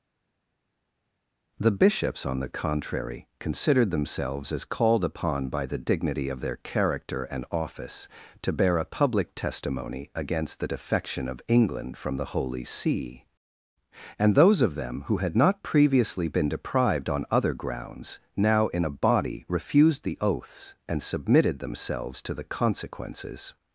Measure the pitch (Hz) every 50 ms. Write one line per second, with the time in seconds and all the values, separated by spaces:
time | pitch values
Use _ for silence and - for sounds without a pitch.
0 | _ _ _ _ _ _ _ _ _ _ _ _ _ _ _ _ _ _ _ _
1 | _ _ _ _ _ _ _ _ _ _ _ _ 104 110 101 95 185 202 - -
2 | - 67 - - - 69 65 67 65 65 - - - 80 76 76 - - - 67
3 | 58 58 60 62 - _ _ _ - 82 76 - - 156 139 127 120 98 82 78
4 | 73 - - - 71 65 67 71 69 - 76 73 - _ - - 117 113 117 110
5 | 90 82 - - - 82 71 69 67 65 65 73 69 65 71 65 64 - 104 78
6 | 82 78 67 69 67 67 67 65 71 65 62 - _ - - 110 101 90 73 67
7 | _ - 60 65 65 - 71 65 64 _ - 82 80 73 - - 62 62 - -
8 | - - - - - - - - - 98 80 - 98 92 87 82 80 _ - -
9 | 143 131 113 104 90 _ _ - - 76 - - - 73 67 64 - 58 62 65
10 | 71 _ _ 82 78 - 85 80 80 - - _ 80 71 80 69 - - 113 92
11 | - - - - 65 64 65 64 - - 117 120 117 82 69 58 58 64 - -
12 | - 71 67 67 69 - - 85 67 64 64 64 62 - - - - 160 135 87
13 | 65 60 62 62 _ _ _ _ _ _ _ _ _ _ _ _ _ _ _ -
14 | - - - - 107 110 101 127 160 202 220 160 131 90 71 71 65 60 62 69
15 | 73 - 110 82 95 87 80 110 139 180 196 _ - - - 151 147 139 135 127
16 | 113 - - 95 85 80 78 92 78 73 78 76 - - - 131 127 110 85 73
17 | 67 - 73 73 - _ 113 127 113 85 67 - - 67 60 - - - - -
18 | - - - - _ _ _ - 101 107 110 107 110 - - 87 85 78 71 -
19 | - 110 120 104 76 65 57 57 - - 87 82 - - - 143 151 165 147 -
20 | _ 92 76 - 104 104 82 62 - - - - - - - _ _ - 85 76
21 | - - - 80 71 98 120 156 135 95 73 67 65 62 58 - - - 71 60
22 | 60 62 65 - - - 85 73 69 _ - - 123 113 98 - - - - -
23 | 60 52 - - - 50 58 - - - - _ _ _